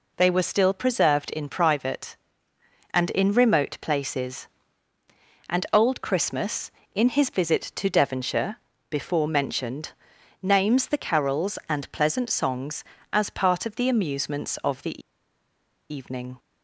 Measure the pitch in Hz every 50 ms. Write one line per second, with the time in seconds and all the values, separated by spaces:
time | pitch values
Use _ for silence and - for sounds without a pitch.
0 | _ _ _ - 185 185 175 185 175 - - 208 190 185 196 - - 254 240 -
1 | 180 156 147 147 - - - 156 147 139 - - 175 160 151 139 - 131 135 -
2 | - - - _ _ _ _ _ _ _ _ _ _ _ _ _ _ _ - 180
3 | 170 170 - - 190 196 202 240 247 233 190 151 139 - - - - - 151 143
4 | 139 - - 135 127 127 127 - - _ _ _ _ _ _ _ _ _ _ _
5 | _ _ _ _ _ _ _ _ _ - - 185 - - - 208 220 247 262 -
6 | - - 196 175 - - - 131 156 208 - - - - _ _ _ _ _ 190
7 | 233 247 - 285 277 - - 185 170 147 165 - - - _ - - 196 - 175
8 | 143 - 131 127 127 - - 117 123 180 226 _ _ _ _ _ _ _ - 143
9 | - - 180 165 151 156 156 143 139 - - - 127 117 127 147 151 - - _
10 | _ _ _ _ _ _ _ _ - 185 202 196 190 208 233 262 - - - -
11 | - - 175 156 139 139 135 147 175 202 - - _ - 156 143 139 - - -
12 | 156 156 - 254 247 - - - - 135 127 127 131 151 - - - - - _
13 | _ _ - 208 208 - _ - - 185 185 170 - 220 - - 240 254 254 220
14 | 185 151 139 139 - - 147 143 - - - - - 143 135 - - 165 - -
15 | - _ _ _ _ _ _ _ _ _ _ _ _ _ _ _ _ _ 151 139
16 | 127 - 131 127 123 127 127 127 _ _ _ _